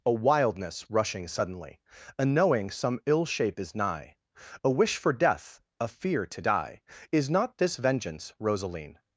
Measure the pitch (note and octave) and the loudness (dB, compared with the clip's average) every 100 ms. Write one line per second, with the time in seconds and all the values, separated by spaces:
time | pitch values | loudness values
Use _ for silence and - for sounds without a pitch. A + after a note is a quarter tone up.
0 | - A#2 A#2+ D3+ B2 F#2 F2+ - - G#2+ | 2 2 2 4 2 0 -8 -10 0 0
1 | A2 G2 F2 - F#2+ F#2 D2+ - _ - | 0 -4 -6 -4 -4 -4 -12 -18 _ -20
2 | - - C3+ C#3+ F#3 A#2+ G2 - B2+ B2 | -14 0 2 4 4 4 0 -4 -4 -2
3 | - D#3 E3+ - A2 G2 F2+ G#2+ G2+ D#2+ | 0 0 0 -2 -2 -2 -8 -2 -2 -4
4 | C2+ _ _ - - - C#3 C3 A3 - | -10 _ _ -20 -20 -2 0 2 2 2
5 | E3 A#2+ D#3+ G2+ - - _ _ A#2 - | -2 2 2 2 -6 -20 _ _ -8 -4
6 | F#3 C#3+ F#2 - A2 G2+ C#2+ - _ - | -2 -2 -2 -4 0 0 -2 -12 _ -20
7 | - D#3 C#3 F3+ B3 - F3+ - C3 C3 | 0 0 2 0 0 0 -2 2 0 0
8 | F2 D#2 - _ G#2+ G2+ F#2 E2+ D2 - | -4 -10 -16 _ 0 0 -2 -8 -12 -18
9 | _ | _